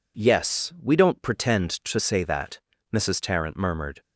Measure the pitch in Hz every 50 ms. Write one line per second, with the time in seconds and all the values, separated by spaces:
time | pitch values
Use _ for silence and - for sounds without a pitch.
0 | _ _ _ 110 107 120 113 85 - - - - - - - - - 113 151 160
1 | 190 180 - _ - - 110 - - 127 113 101 90 82 - - _ - - 113
2 | - - 110 95 87 78 78 71 - - - - _ _ _ _ _ _ - 107
3 | - - 90 - - - 95 85 80 80 - - 98 90 82 80 76 71 69 -
4 | _ _ _